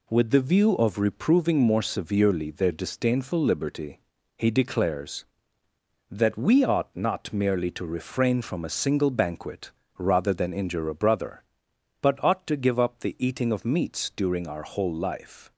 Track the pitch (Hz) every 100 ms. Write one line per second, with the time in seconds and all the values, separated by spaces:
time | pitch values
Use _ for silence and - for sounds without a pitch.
0 | _ 113 113 139 131 190 214 196 110 104
1 | 101 - - 175 165 156 120 110 - -
2 | 85 101 104 87 76 - 92 82 92 -
3 | 117 127 131 170 139 82 78 - 76 -
4 | _ _ _ _ 113 113 131 - 90 73
5 | 73 - - _ _ _ _ _ _ _
6 | _ 101 113 110 143 262 226 98 - -
7 | 110 92 - 104 101 95 87 - 85 82
8 | - - 127 123 113 87 82 - 143 143
9 | 143 120 90 87 - - - _ _ -
10 | 90 92 95 90 90 90 92 85 80 78
11 | 104 107 67 - _ _ _ _ _ _
12 | 143 131 160 185 - 147 127 120 120 _
13 | 101 - 127 127 120 104 113 165 151 -
14 | - - 92 87 85 76 76 - 92 80
15 | 92 73 - - -